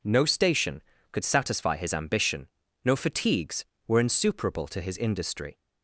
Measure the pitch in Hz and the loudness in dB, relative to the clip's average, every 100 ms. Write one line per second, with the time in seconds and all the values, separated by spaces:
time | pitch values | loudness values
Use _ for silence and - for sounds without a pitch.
0 | 107 117 151 - 185 156 - 71 _ _ | 2 2 2 2 2 2 -2 -6 _ _
1 | _ - - 143 127 - 85 76 85 80 | _ -4 0 0 2 -2 0 -2 -2 -2
2 | 78 110 - 76 67 _ _ _ 127 - | 0 0 0 -2 -12 _ _ _ 0 0
3 | 165 - 233 117 78 - - _ - 113 | 0 0 0 0 -2 -8 -10 _ 2 2
4 | 120 - 208 - 98 82 71 95 92 92 | 4 4 2 0 -4 -2 -6 -4 -6 -2
5 | 113 92 82 - 73 - _ _ | -2 0 -4 -6 -10 -12 _ _